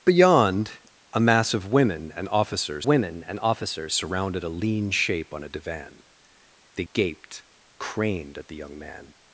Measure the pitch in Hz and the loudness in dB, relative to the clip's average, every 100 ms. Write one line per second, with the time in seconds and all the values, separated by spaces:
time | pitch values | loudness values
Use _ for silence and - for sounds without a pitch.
0 | - 175 185 156 104 95 107 - _ _ | 6 6 8 8 6 2 -4 -8 _ _
1 | _ 110 117 113 113 110 95 131 127 80 | _ 2 6 6 2 -2 2 4 4 0
2 | 78 82 98 107 107 85 - 76 120 147 | -8 -10 -2 0 0 -4 -6 -4 2 2
3 | 92 82 82 101 113 113 101 - 78 - | 0 -6 -10 -4 -2 -2 -6 -8 -6 -6
4 | 80 92 98 90 82 85 107 107 101 - | -2 -2 -2 -4 -6 -4 -2 -2 -2 -2
5 | - 87 78 76 73 76 85 80 67 67 | -2 -4 -6 -12 -12 -12 -10 -10 -12 -20
6 | _ _ _ _ _ _ _ - 87 - | _ _ _ _ _ _ _ -10 -6 -2
7 | 92 78 - - _ _ _ _ - - | -2 -4 -18 -20 _ _ _ _ -8 -2
8 | 107 92 71 71 - 78 71 73 76 - | -2 -2 -8 -16 -14 -14 -14 -14 -16 -18
9 | - _ _ | -20 _ _